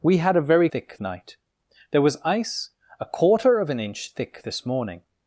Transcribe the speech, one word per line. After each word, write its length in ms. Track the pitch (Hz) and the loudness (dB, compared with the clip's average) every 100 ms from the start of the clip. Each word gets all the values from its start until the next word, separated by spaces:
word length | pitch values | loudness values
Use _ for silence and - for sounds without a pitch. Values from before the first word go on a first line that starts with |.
We 140 | 156 185 | 2 2
had 180 | 175 | 2
a 60 | 175 | 2
very 280 | 143 165 170 | 4 4 4
thick 260 | 127 - - | -2 -10 -12
night; 360 | 95 90 - - _ _ _ _ _ | -10 -10 -18 -20 _ _ _ _ _
there 100 | 147 | 2
was 160 | 143 143 | 2 0
ice 460 | 160 208 220 - - _ _ - | -4 -4 -4 -10 -14 _ _ -14
a 60 | |
quarter 540 | - - 170 220 262 233 | -12 0 2 4 4 2
of 100 | 160 | 0
an 100 | 123 | -4
inch 340 | 107 101 - | -6 -8 -12
thick 260 | - 123 - | -8 -10 -8
this 220 | 113 - | -10 -8
morning. 380 | 123 131 110 90 _ _ | -6 -4 -6 -10 _ _